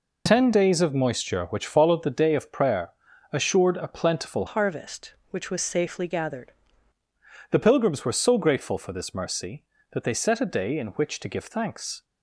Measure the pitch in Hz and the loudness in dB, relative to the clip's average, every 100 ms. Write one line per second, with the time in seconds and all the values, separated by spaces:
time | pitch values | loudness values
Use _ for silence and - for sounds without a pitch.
0 | _ _ - 226 254 208 190 165 170 139 | _ _ 2 4 6 4 4 4 2 2
1 | 127 110 - 92 87 104 - 151 165 165 | 0 0 -2 -4 -2 -6 0 4 6 4
2 | 147 123 156 147 - - 139 98 85 _ | 0 0 2 2 -2 0 2 2 -4 _
3 | _ - _ 147 - 190 180 180 147 - | _ -20 _ -4 2 4 2 0 -8 -2
4 | 165 165 - 113 - 220 202 151 - - | 0 0 -4 -4 -4 -2 -2 -4 -12 -16
5 | - _ _ 185 - 180 - 175 175 - | -18 _ _ -10 -6 -6 -2 -2 -2 -4
6 | 180 175 156 131 123 _ _ _ _ _ | -4 -2 -4 -8 -14 _ _ _ _ _
7 | _ _ _ - - 160 208 277 220 143 | _ _ _ -20 0 4 6 6 4 0
8 | 127 - - 240 160 131 - 95 - 92 | -2 0 2 4 4 0 -2 -6 -6 -10
9 | - 98 90 - 90 78 _ _ _ 131 | -8 -8 -6 -6 -8 -12 _ _ _ -6
10 | - 113 - 220 202 104 95 151 110 - | -4 -2 0 0 0 -2 -2 -4 -4 -4
11 | 151 - 107 98 - 220 226 - - - | -4 -4 -6 -8 -6 -6 -6 -6 -12 -12
12 | _ _ | _ _